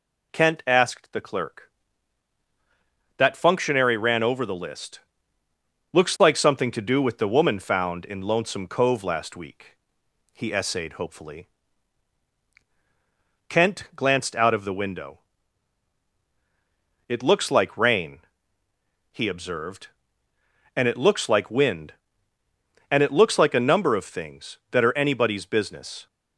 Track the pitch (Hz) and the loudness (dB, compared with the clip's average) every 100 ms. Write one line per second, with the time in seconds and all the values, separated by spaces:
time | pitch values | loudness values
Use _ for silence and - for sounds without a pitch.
0 | _ _ _ - 160 160 - 127 123 - | _ _ _ 2 2 2 2 4 2 -2
1 | _ 110 - 101 82 - - _ _ _ | _ -12 -6 -6 -6 -10 -20 _ _ _
2 | _ _ _ _ _ _ _ _ _ _ | _ _ _ _ _ _ _ _ _ _
3 | _ - 135 - 165 180 - 135 127 113 | _ 0 0 4 2 2 -2 0 0 0
4 | 117 117 113 127 113 92 82 71 - - | 0 0 0 -2 -6 -6 -10 -12 -16 -20
5 | _ _ _ _ _ _ _ _ _ 165 | _ _ _ _ _ _ _ _ _ 2
6 | 180 - 175 151 156 135 127 110 104 135 | 2 4 4 6 2 2 -4 -4 -2 0
7 | 131 - 104 123 165 101 - 95 90 87 | 0 -2 0 2 2 -2 -2 -2 -2 -6
8 | 87 98 95 113 110 101 90 - 123 123 | -10 -10 -4 -4 -4 -10 -8 -2 0 0
9 | 95 82 - 90 78 _ - _ _ _ | -4 -6 -8 -16 -18 _ -20 _ _ _
10 | _ _ _ _ 113 101 - 92 80 - | _ _ _ _ -4 -4 -4 -6 -8 -10
11 | 87 - 78 76 90 _ _ _ _ _ | -10 -10 -16 -16 -20 _ _ _ _ _
12 | _ _ _ _ _ _ _ _ _ _ | _ _ _ _ _ _ _ _ _ _
13 | _ _ _ _ _ 165 185 - - - | _ _ _ _ _ 2 4 0 -16 -2
14 | 135 135 - - 113 110 98 95 101 85 | 0 2 -2 2 2 2 -4 -4 -6 -6
15 | 71 78 _ _ _ _ _ _ _ _ | -12 -18 _ _ _ _ _ _ _ _
16 | _ _ _ _ _ _ _ _ _ _ | _ _ _ _ _ _ _ _ _ _
17 | _ 120 131 202 - 127 95 - 120 107 | _ -2 2 2 4 2 2 2 2 2
18 | 78 69 _ _ _ _ _ _ _ _ | -2 -14 _ _ _ _ _ _ _ _
19 | _ - 107 87 87 82 80 98 - _ | _ -6 -6 -4 -10 -10 -10 -16 -20 _
20 | _ _ _ _ _ _ _ - 120 117 | _ _ _ _ _ _ _ -2 -2 2
21 | 156 196 - 107 - 113 143 85 76 _ | 0 0 2 0 2 0 0 0 -12 _
22 | _ _ _ _ _ _ _ _ _ 143 | _ _ _ _ _ _ _ _ _ 0
23 | 143 143 170 - 156 127 123 180 165 104 | 2 4 4 4 2 2 2 2 2 -2
24 | - - 78 69 - - _ 127 117 143 | -4 -12 -12 -16 -20 -20 _ 0 2 0
25 | 143 123 113 101 90 110 98 78 - - | -2 0 0 -2 -2 -4 -2 -10 -16 -18
26 | - _ _ | -20 _ _